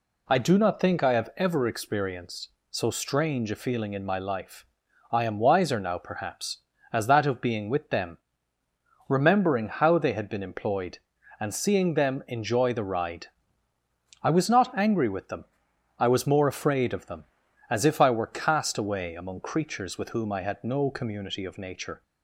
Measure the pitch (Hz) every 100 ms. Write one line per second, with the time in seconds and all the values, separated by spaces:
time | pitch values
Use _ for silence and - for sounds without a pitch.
0 | _ _ _ 131 117 196 214 - 180 175
1 | 131 120 117 - 185 165 120 - - 107
2 | 95 90 87 - - _ _ - 120 -
3 | - 139 160 131 107 104 131 120 107 101
4 | 98 95 95 95 - - _ _ _ _
5 | _ 120 117 104 120 175 170 113 92 87
6 | - - 90 - - - _ _ _ 117
7 | 107 143 143 123 123 110 104 139 _ 117
8 | 90 85 _ _ _ _ _ _ _ _
9 | - 135 151 208 175 123 104 - 156 170
10 | 147 104 101 101 95 - 113 98 90 -
11 | _ _ - - 107 - - 196 180 147
12 | 135 135 - 117 104 120 127 117 98 92
13 | 85 85 - _ _ _ _ _ _ _
14 | _ - - 170 180 240 254 - 214 190
15 | 120 95 - 85 - _ _ _ _ -
16 | 120 123 - 147 143 - 151 135 120 92
17 | - 85 - _ _ _ _ 113 147 -
18 | 143 113 110 - - 156 - - 101 98
19 | 87 82 92 92 - 160 156 - 90 -
20 | - 117 110 98 95 101 113 135 139 -
21 | 120 104 95 101 92 90 92 90 - 80
22 | _ _